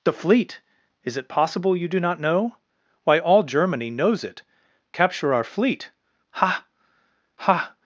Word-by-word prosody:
"The - - +2
fleet! 210 +5 +1 0.4
Is 125 - -6
it 135 -1 -7
possible 180 +6 +1
you 175 0 -4
do 190 +2 -1
not 175 -1 -1
know? 180 +10 0 0.5
Why 155 0 +5
all 185 +6 +5
Germany 140 -4 -1
knows 190 - 0
it. - - -11 0.5
Capture 175 -5 +1
our 120 -3 +2
fleet! 220 - -3 0.4
Ha! - - 0 0.7
Ha! - - +1
175 Hz, 145 wpm, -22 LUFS, 150-190 Hz, 0.7 s, Why